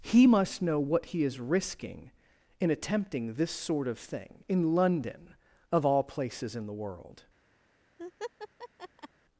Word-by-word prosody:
He 240 +3 +8
must 210 -8 +6
know 160 -4 +1
what 145 +4 0
he 170 -4 -1
is 135 -2 -3
risking 175 +10 -4 0.5
in 175 -3 +2
attempting 155 - -3
this 165 +5 -1
sort 145 -7 -3
of 115 - -5
thing, 230 -3 -12
in 175 -4 +2
London 180 0 0 0.4
of 165 -3 +3
all 140 0 +5
places 125 -4 -7
in 115 -3 -7
the 105 - -10
world." 105 -4 -11
160 Hz, 135 wpm, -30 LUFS, 130-185 Hz, 0.5 s, He